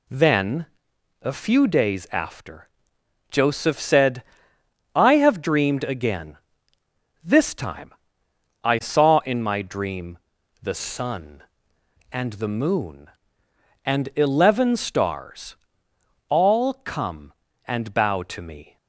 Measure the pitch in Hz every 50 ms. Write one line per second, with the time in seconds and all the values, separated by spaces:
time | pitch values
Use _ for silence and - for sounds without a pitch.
0 | _ _ 123 131 156 156 123 98 92 98 123 165 165 _ _ _ _ _ _ _
1 | _ _ _ _ - 127 135 - - - 226 277 285 220 165 143 117 104 98 95
2 | - - - 90 82 - - - _ - 80 - - _ _ _ _ _ _ _
3 | _ _ _ _ _ _ - 143 135 143 143 - - 165 147 - - - 160 143
4 | 135 135 127 123 - _ _ _ _ _ _ _ _ _ _ _ _ _ _ 147
5 | 190 247 - 196 190 294 226 170 143 170 151 147 143 143 143 135 131 113 135 123
6 | 120 113 98 85 80 78 73 _ _ _ _ _ _ _ _ _ _ _ _ _
7 | _ _ _ _ _ 165 240 311 - - - - - 98 78 - - - _ _
8 | _ _ _ _ _ _ _ _ _ _ _ _ - 117 120 113 - - - 156
9 | 151 160 156 151 - 143 123 120 113 107 101 101 101 92 - 98 101 98 95 92
10 | 87 87 87 - _ _ _ _ _ _ _ _ - 101 95 - - - - -
11 | 123 123 117 90 78 73 73 69 - _ _ _ _ _ _ _ _ _ _ _
12 | _ _ - 127 127 120 101 98 110 104 104 110 131 170 202 170 104 82 71 69
13 | 73 - _ _ _ _ _ _ _ _ _ _ _ _ _ _ _ 135 135 139
14 | 135 - - 147 147 139 135 147 175 208 208 214 254 240 240 220 - - - 139
15 | 101 85 78 69 65 - - - - - - _ _ _ _ _ _ _ _ _
16 | _ _ _ _ _ _ 143 160 180 196 214 233 247 269 262 262 _ - - 156
17 | 120 92 82 76 73 73 _ _ _ _ _ _ _ - 123 120 113 110 98 117
18 | 107 104 101 92 90 - - - 87 82 78 - - _ _ _ _